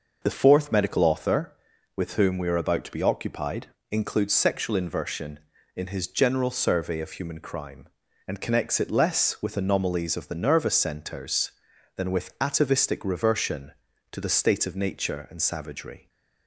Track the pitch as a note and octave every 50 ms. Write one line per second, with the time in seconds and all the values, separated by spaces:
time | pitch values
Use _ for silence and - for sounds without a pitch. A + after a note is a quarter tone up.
0 | _ _ _ _ _ G#2+ - - - C3+ C#3+ D#3 D3 - A2+ G#2+ F#2+ G2 - F#2
1 | F2 E2 D#2 - - - G2 C#3 E3 - _ _ _ _ _ _ _ _ _ -
2 | F#2 - - - G2+ F#2+ F#2 F#2 F2+ F2 F2 E2+ D#2+ F2 E2+ D#2+ - - - D#2+
3 | F2+ G2+ - - - G2+ - - D2 D2 D#2+ A2+ - - _ _ _ _ G#2+ A2
4 | G#2 - - A2+ G2+ G2+ - - - F3+ - - - - A2 F#2+ F2+ E2+ F2 E2+
5 | D2+ - - - D#2+ D2+ D2+ - _ _ _ _ _ _ _ F#2 F#2+ F#2 G2 F#2+
6 | F2 - - - C3+ B2 C3 C3 B2+ B2+ - - - A2+ F#2 E2+ D#2+ - E2 D#2+
7 | D#2+ - - - F2+ E2 D#2+ D#2+ - - - D#2+ D2 C#2 C#2 C2+ - - _ _
8 | _ _ _ _ _ - G2 - - - A#2 A#2 - - - - - - G#2 A#2+
9 | D3+ F3+ E3 - - - - - - G2+ - G2+ F#2+ F#2+ G2 G2 F#2+ F#2 F2 F2
10 | E2+ E2 - - - - D#2+ E2 F#2+ B2+ D#3 E3 C#3+ G#2 - - - - D2+ D2+
11 | D2+ - - C#2 C#2 C2+ - - - - _ _ _ _ _ _ _ _ _ -
12 | F#2 F#2 F#2 F#2 - - _ _ B2+ C#3+ - - D3+ B2+ C3+ - - - - -
13 | - F#2+ F2+ D#2+ - A2 A2 - - - D#2+ C#2 C#2 C#2+ - _ _ _ _ _
14 | _ _ - G#2 F2+ F#2 - - - A#2 G#2 F#2+ - F#2+ E2 F#2+ G2 G2 - -
15 | - - D#2 D2 D2 - E2+ E2 - - E2+ D#2+ D2 D2+ C#2+ - - A#1+ B1+ -
16 | _ _ _ _ _ _ _ _ _